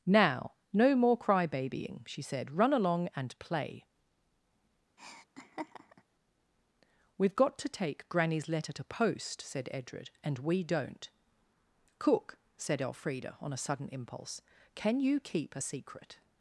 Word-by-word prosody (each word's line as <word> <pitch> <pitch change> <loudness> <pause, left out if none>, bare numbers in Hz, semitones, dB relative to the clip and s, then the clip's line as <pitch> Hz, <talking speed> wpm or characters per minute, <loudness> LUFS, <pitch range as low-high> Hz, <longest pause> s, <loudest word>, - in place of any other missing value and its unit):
"Now, 190 -6 +6 0.2
no 250 +7 +8
more 240 -1 +7
crybabying," 140 - 0
she 150 - -8
said; 135 -2 -5
"run 220 - +5
along 175 -8 +3
and 130 -4 -6
play." - - -5 3.3
"We've 195 -1 +3
got 265 +2 +5
to 290 - -3
take 180 - -5
granny's 165 -3 +2
letter 160 -1 -2
to 140 -1 -10
post," 225 - -1
said 135 -3 -7
Edred, 135 -2 -9
"and 140 -4 -3
we 170 +6 +1
don't," - - -3 0.9
"Cook," 430 -1 +2 0.2
said - - -1
Elfrida, 130 -6 -5
on 145 - -6
a 125 - -4
sudden 145 -1 -4
impulse, 125 -3 -10 0.3
"can 220 +6 +1
you 275 +1 +3
keep - - -4
a - - -7
secret?" - - -8
170 Hz, 130 wpm, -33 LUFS, 140-220 Hz, 3.3 s, no